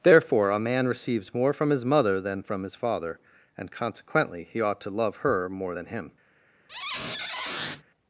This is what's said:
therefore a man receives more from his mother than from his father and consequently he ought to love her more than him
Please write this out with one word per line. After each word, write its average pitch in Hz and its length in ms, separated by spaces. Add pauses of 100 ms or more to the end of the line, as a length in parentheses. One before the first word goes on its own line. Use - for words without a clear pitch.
therefore 143 460
a 104 100
man 123 280
receives 117 460
more 127 200
from 151 160
his 131 160
mother 120 340
than 95 220
from 95 220
his 95 100
father 85 460 (360)
and - 160
consequently 98 800
he 113 120
ought 104 180
to 104 120
love 104 260
her 95 320
more 95 260
than 87 140
him 98 240 (2000)